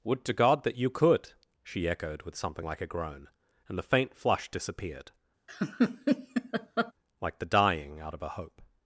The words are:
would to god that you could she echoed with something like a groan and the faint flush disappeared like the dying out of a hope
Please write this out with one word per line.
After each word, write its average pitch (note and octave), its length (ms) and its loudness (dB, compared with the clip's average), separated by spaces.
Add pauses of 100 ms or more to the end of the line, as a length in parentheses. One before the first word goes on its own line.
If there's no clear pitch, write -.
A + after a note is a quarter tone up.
would B2+ 220 -2
to B2+ 80 -2
god C3 300 4
that A#2+ 140 -2
you B2 120 0
could - 440 4 (300)
she F2 240 -2
echoed D#2+ 360 -4
with E2 120 -12
something E2+ 300 -6
like D#2+ 160 -6
a F2+ 60 -4
groan D#2 420 -8 (400)
and F#2 100 -6
the F2+ 60 -4
faint C3 320 2
flush - 340 0
disappeared E2 640 -10 (2000)
like F2 180 -4
the - 80 -6
dying E2 540 2
out D#2 140 -8
of D#2 80 -12
a D#2 80 -6
hope - 320 -12 (240)